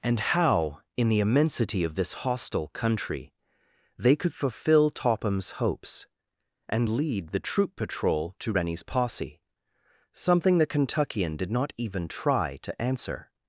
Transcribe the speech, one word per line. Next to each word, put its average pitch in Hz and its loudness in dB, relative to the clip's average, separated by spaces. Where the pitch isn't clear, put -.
And 120 0
how 104 2
in 117 2
the 110 4
immensity 110 2
of 80 -2
this 92 0
hostile 120 -2
country, 104 -4
they 123 4
could - -2
fulfill 151 2
Topham's 107 0
hopes - -4
and 113 0
lead 113 -2
the 95 -2
troop - -2
patrol 85 -2
to 107 -4
Rennie's 85 0
posse, - -4
something 180 2
the 156 6
Kentuckian 127 0
did 90 -2
not 123 -2
even 95 -4
try 82 -2
to - -8
answer. 123 -4